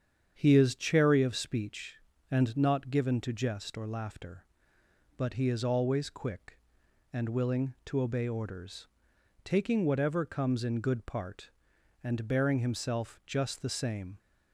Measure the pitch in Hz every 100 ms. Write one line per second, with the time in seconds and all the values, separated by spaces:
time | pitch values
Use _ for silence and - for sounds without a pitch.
0 | _ _ _ - 147 139 131 - - 165
1 | 151 143 131 - - 123 104 - - -
2 | _ _ _ 131 123 127 139 139 131 139
3 | 131 123 127 113 123 104 - - 110 113
4 | 110 - 87 87 _ _ _ _ _ _
5 | _ - 123 113 127 120 123 123 127 139
6 | 143 - 123 92 - - _ _ _ _
7 | _ 127 117 120 123 127 135 - - 139
8 | 127 123 120 113 107 92 92 - - _
9 | _ _ _ _ - 190 202 226 160 135
10 | 147 170 156 - 131 123 120 117 127 120
11 | - 117 92 - - _ _ _ _ _
12 | 123 117 110 131 139 135 123 113 - 117
13 | 113 - - 135 131 - 127 - 123 104
14 | 92 101 _ _ _